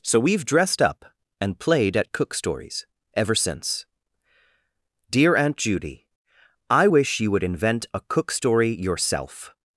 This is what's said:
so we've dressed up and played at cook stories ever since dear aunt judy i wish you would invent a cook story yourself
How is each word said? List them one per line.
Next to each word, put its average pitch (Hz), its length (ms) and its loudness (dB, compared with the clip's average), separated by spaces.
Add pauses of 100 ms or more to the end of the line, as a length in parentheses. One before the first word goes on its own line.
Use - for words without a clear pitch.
so - 180 2
we've 160 260 0
dressed - 360 0
up 85 240 0 (340)
and 98 200 -4
played 120 380 2
at - 140 -2
cook - 220 -4
stories - 520 -8 (280)
ever 107 220 0
since - 500 -4 (1200)
dear 156 260 4
aunt 143 220 0
judy 80 500 -4 (640)
i 156 180 4
wish 151 340 4
you 107 120 0
would 98 120 2
invent 104 500 -2
a - 80 -6
cook - 300 -2
story 113 400 2
yourself 85 840 -6 (240)